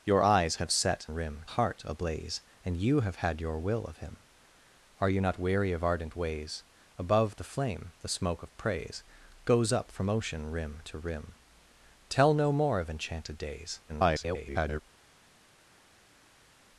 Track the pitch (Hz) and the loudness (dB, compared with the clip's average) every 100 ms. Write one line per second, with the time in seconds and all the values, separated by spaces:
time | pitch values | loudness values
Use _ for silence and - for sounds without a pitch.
0 | - 98 98 101 82 - 85 - 95 87 | 4 6 8 6 4 0 0 2 2 0
1 | - 80 80 73 - - 110 - - - | -4 -6 -6 -8 -6 0 0 -2 -8 -4
2 | 85 78 80 - - - 92 85 107 147 | -4 -4 -6 -10 -12 -10 -4 -2 2 2
3 | 101 85 87 80 80 80 92 113 90 82 | 0 -2 -2 -2 -4 -4 -2 -2 -4 -10
4 | 78 - - - - - - - _ - | -14 -14 -20 -20 -20 -20 -20 -20 _ -2
5 | 98 98 95 87 90 98 98 85 87 87 | 2 4 2 2 2 2 2 2 2 0
6 | 80 85 85 78 76 - - _ - - | -2 -4 -4 -4 -8 -12 -14 _ -20 -10
7 | 87 107 110 - - - 139 85 87 - | 2 4 4 -2 -8 -4 -4 -4 -12 -14
8 | - - 87 85 - - 117 87 - - | -8 -2 -2 -2 -8 -6 -4 -4 -6 -14
9 | - - - - - 120 110 120 - - | -16 -20 -20 -8 2 4 4 0 -4 -4
10 | 98 110 - 80 76 82 78 76 - 78 | 0 0 -2 -6 -6 -4 -6 -8 -12 -8
11 | 85 78 - - - - - - - - | -6 -8 -10 -18 -20 -20 -20 -20 -20 -20
12 | - - 147 151 147 143 147 104 82 78 | -4 4 6 6 4 4 2 2 0 -6
13 | - 82 78 78 76 - 85 - - 78 | -6 -8 -8 -8 -8 -8 -10 -14 -10 2
14 | 87 76 85 73 - 73 76 76 - - | 4 4 -2 -6 -4 -2 -2 -4 -8 -20
15 | _ _ _ - - _ _ - - - | _ _ _ -20 -20 _ _ -20 -20 -20
16 | _ - - - - _ _ | _ -20 -20 -20 -20 _ _